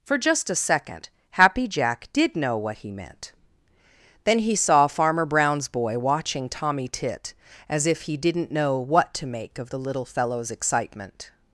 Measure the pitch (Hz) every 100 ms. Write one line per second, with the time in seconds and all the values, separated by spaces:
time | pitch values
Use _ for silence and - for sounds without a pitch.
0 | - 269 311 320 - 180 - 156 - 82
1 | - _ _ - 185 254 247 160 120 117
2 | - 277 330 175 135 113 107 107 107 98
3 | 80 - - _ _ _ _ _ _ _
4 | - _ - 226 220 208 - 147 143 -
5 | 160 165 156 151 147 147 135 123 117 120
6 | 127 151 - 139 127 - 151 143 127 -
7 | 127 95 - - - - - 151 156 156
8 | - 151 165 170 165 151 143 131 127 165
9 | - - 135 117 107 - 120 135 131 131
10 | 120 - 120 120 117 110 - 127 110 104
11 | 98 - - _ _